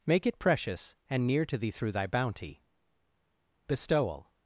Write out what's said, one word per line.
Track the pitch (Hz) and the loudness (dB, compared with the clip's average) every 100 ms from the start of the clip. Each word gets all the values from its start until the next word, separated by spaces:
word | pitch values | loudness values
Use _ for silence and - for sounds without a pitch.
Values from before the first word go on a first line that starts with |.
Make | - 180 | 2 2
it | 240 - | 2 2
precious | 185 151 - 90 - - _ | 2 2 0 -6 -8 -12 _
and | 131 123 | 0 2
near | 139 | 2
to | 160 127 | 0 -2
thee | 110 | -4
through | - 113 | -2 -2
thy | 101 98 | -2 0
bounty | 123 127 95 80 69 _ _ _ _ _ _ _ _ _ _ - | 0 -2 -4 -12 -14 _ _ _ _ _ _ _ _ _ _ -4
bestowal. | 139 - 156 110 71 - _ | -2 2 2 2 -4 -14 _